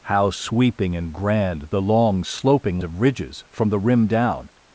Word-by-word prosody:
How 100 -1 +2
sweeping 110 -1 -1
and 85 -2 -7
grand 95 -5 -2
the 95 - -1
long 110 -2 +2
sloping 120 -4 0
of 90 +3 -9
ridges 130 0 -1
from 110 - -1
the 105 0 0
rim 115 +1 +3
down! 115 +2 -1
105 Hz, 165 wpm, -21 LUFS, 90-115 Hz, -, rim